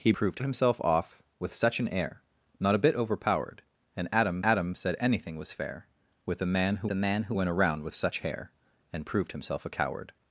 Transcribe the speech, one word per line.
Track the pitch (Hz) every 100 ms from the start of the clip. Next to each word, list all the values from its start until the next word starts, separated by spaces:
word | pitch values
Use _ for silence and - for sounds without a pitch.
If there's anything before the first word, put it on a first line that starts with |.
He | 117
proved | 98 101 -
himself | 135 131 127 117
off | - 80 - - _ _
with | 90
such | - 117 -
an | 120
air, | 92 80 - _ _ _ _
Not | 98
a | 104
bit | 143
overpowered, | 143 110 104 - 90 50 - _ _ _
And | - 87
Adam | 110 104 90
Adam | 101 107 87
said | 92 92 85
anything | 123 110 - 80
was | 80
fair, | - 73 - _ _ _ _ -
With | 87
a | 90
man | 92 92 101
who | 101
a | 98
man | 98 104
who | 101
went | 104 90
around | 87 90 78
with | 76
such | - 90 -
hair, | 80 - - _ _ _ _
And | 85 76
proved | 107 87
himself | 73 - 73
a | -
coward. | - 69 69 - _ _